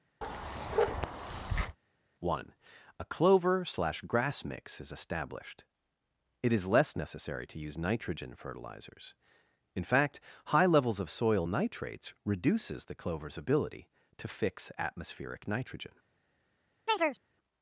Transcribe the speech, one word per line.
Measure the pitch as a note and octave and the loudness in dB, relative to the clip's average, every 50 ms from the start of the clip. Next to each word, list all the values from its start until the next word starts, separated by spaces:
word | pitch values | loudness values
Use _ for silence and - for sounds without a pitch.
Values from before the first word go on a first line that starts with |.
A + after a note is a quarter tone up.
| _ _ _ _ - - - - - - - - - - - G#4+ - - - - - - - - - - - - - - - - - - - _ _ _ _ _ _ _ _ _ | _ _ _ _ -8 -8 -8 -8 -8 -8 -8 -8 -6 0 4 4 4 4 2 -4 -4 -4 -6 -12 -10 -10 -10 -10 -2 0 2 2 2 0 -4 _ _ _ _ _ _ _ _ _
One | E2+ F2 D#2+ C2 G1+ G1+ - _ _ - - - - - _ - | 0 0 0 0 -2 -10 -18 _ _ -20 -20 -20 -20 -20 _ -12
a | - | -10
clover | _ - - D#3 F#3 G3 F#3+ E3+ F3+ F#3 F#3 F3+ | _ 0 4 8 8 8 8 6 4 2 2 0
slash | - - - F2 D#2 D2+ - | -4 -2 0 0 0 0 -2
grass | - F2 - A#2 B2 C#3+ - - | -4 0 2 2 2 2 -2 -4
mix | - D2 C2 - _ - - - | -6 -6 -8 -8 _ -12 -12 -10
is | C#2 C#2+ | -10 -10
established | C#2+ - - _ F2 E2 C#2+ B1+ B1 G1+ - - - - - _ _ _ _ _ _ _ _ _ _ _ _ _ _ _ | -8 -8 -6 _ -2 -4 -4 -4 -8 -12 -12 -12 -18 -18 -20 _ _ _ _ _ _ _ _ _ _ _ _ _ _ _
it | - A#2+ | 2 4
is | A#2 G#2 F2+ | 4 4 4
less | F#2+ G#2 C3 D3+ - - | 6 6 6 4 4 0
necessary | - D2+ - - D2+ - - C#2+ B1 B1 | -2 -4 -4 -4 -6 -4 -4 -4 -6 -8
to | - - D#2+ | -8 -8 -8
use | D2+ D2+ D2 D#2+ | -8 -6 -4 -2
nitrogen | E2 F2+ A2 - - - E2 C#2+ C2+ B1+ - | 0 0 0 0 -2 -4 -6 -6 -6 -12 -12
fertilizers. | - - C2+ B1 A#1+ A#1+ A1+ G#1 G#1 - - - - - - - _ _ _ _ _ _ _ _ _ _ _ _ | -10 -10 -10 -10 -8 -10 -12 -12 -12 -14 -14 -14 -16 -18 -18 -20 _ _ _ _ _ _ _ _ _ _ _ _
In | G2 | -6
fact, | F2 - B2 C3+ D3 C#3 - - _ - - - _ | 0 2 4 4 4 2 -2 -12 _ -20 -20 -18 _
high | - - D3+ F#3 | 2 6 6 8
levels | F#3 E3 D3 B2+ A#2+ G#2 G2 | 8 8 6 6 4 0 0
of | F#2 E2 | -2 -4
soil | - - A#2+ A2 A2 G2 E2+ | -2 2 4 4 4 4 2
nitrates | E2+ F#2+ C3 G3+ A#3+ - - - B1 A1 - - - - _ _ | 2 0 0 0 -2 -4 -8 -8 -8 -8 -10 -12 -14 -16 _ _
reduces | G#2 G2+ F2+ F2 C#3+ G#3+ A3+ - - D2 B1+ - | 0 0 2 4 2 2 2 -2 -6 -6 -8 -8
the | - D2 | -10 -12
clover's | - - F#2 E2 D2+ D2+ D2 - | -6 -4 -4 -4 -4 -6 -8 -8
ability | E2 D2 - C#3 D3+ G2 C#2 - G#1+ - _ _ _ _ _ _ | -8 0 2 2 2 2 -2 -6 -12 -16 _ _ _ _ _ _
to | - - | -12 -10
fix | A2 - - A2+ F#2+ _ - - - - | -10 -4 -2 -2 -2 _ -4 -12 -10 -6
atmospheric | - - C#2+ _ F2+ F2 - - - C#2 B1 B1 - - | -4 -4 -4 _ -6 -8 -8 -8 -8 -8 -8 -8 -8 -4
nitrogen. | - G#2 A#2+ B2+ - - - - - - _ _ _ _ _ _ _ _ _ _ _ _ _ _ _ _ _ _ - A4 F#4 E4+ D4+ A#3+ - _ _ _ _ _ _ _ _ | -4 -4 -4 -4 -6 -10 -10 -12 -12 -14 _ _ _ _ _ _ _ _ _ _ _ _ _ _ _ _ _ _ -2 0 2 2 0 0 -4 _ _ _ _ _ _ _ _